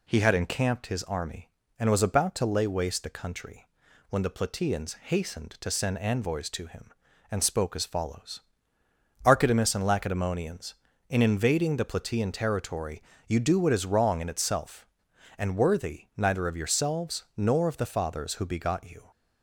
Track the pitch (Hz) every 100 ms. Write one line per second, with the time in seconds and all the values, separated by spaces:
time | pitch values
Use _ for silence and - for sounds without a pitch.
0 | _ 113 110 92 85 - 127 120 - 90
1 | - 95 82 82 - _ _ _ 113 104
2 | 101 139 180 - 117 104 107 95 90 -
3 | 78 - 87 90 - - _ _ _ _
4 | _ 101 92 - 92 - 170 82 78 -
5 | - 180 - - - - 104 - 98 92
6 | 104 123 95 78 73 - 82 - - _
7 | _ _ _ 104 - 113 92 - - 87
8 | 80 71 - - _ _ _ _ _ _
9 | _ _ 123 135 131 113 113 101 98 101
10 | 101 92 90 87 82 87 - - _ _
11 | _ 127 113 101 117 160 170 139 113 98
12 | - 117 101 - 110 101 - 82 78 78
13 | _ - _ 110 123 190 175 110 92 104
14 | 113 85 85 82 - 92 - - _ _
15 | _ _ - - 98 92 143 202 85 78
16 | _ - 101 95 87 82 78 - 143 160
17 | 170 - - - 104 147 170 147 123 110
18 | 82 78 71 - 90 87 85 90 - -
19 | - _ _ _